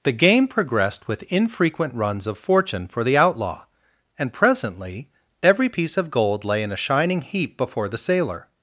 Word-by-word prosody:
The 140 - +2
game 195 - +6
progressed 115 - -1
with 110 - -7
infrequent 175 - 0
runs 105 -3 -4
of 105 -2 -5
fortune 190 - 0
for 115 +5 -4
the 130 +4 +3
outlaw, 175 +4 +2 0.5
and - - -4
presently 105 - -1 0.3
every 200 +9 +5
piece 170 -8 -2
of 180 -5 -1
gold 105 -4 0
lay 105 +1 -1
in 105 - -6
a 100 - -6
shining 160 - +1
heap 180 -6 -5
before 115 -5 -4
the 115 - -6
sailor. 180 +5 -2
140 Hz, 175 wpm, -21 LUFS, -, 0.5 s, game